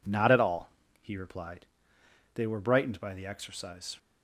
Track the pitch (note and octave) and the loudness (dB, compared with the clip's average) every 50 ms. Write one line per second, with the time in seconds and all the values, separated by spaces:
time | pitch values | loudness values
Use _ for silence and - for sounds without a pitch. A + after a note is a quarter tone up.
0 | _ G2+ G2+ G#2 G#2+ A#2+ B2+ A#2+ A2+ F#2 F2 E2+ - _ _ _ _ _ _ _ | _ -4 0 4 6 8 8 8 6 2 0 -4 -8 _ _ _ _ _ _ _
1 | _ - G#2 F#2+ F#2 F2 - F#2 E2+ F2 F2 - - _ _ _ _ _ _ _ | _ -12 -10 -10 -10 -12 -12 -12 -12 -12 -14 -16 -20 _ _ _ _ _ _ _
2 | _ _ _ _ _ _ _ - A#2 A2 A2 G#2 F#2 A2+ B2+ C3 - B2+ G2+ - | _ _ _ _ _ _ _ -4 -2 -2 -2 -2 2 4 4 4 4 0 -6 -6
3 | - G2+ F#2+ F#2+ F#2+ F#2+ G2+ - - - - - - F#2 F2 F2+ - - - - | -8 -10 -10 -10 -10 -10 -10 -12 -14 -14 -14 -14 -12 -14 -14 -14 -14 -14 -14 -16
4 | _ _ _ _ | _ _ _ _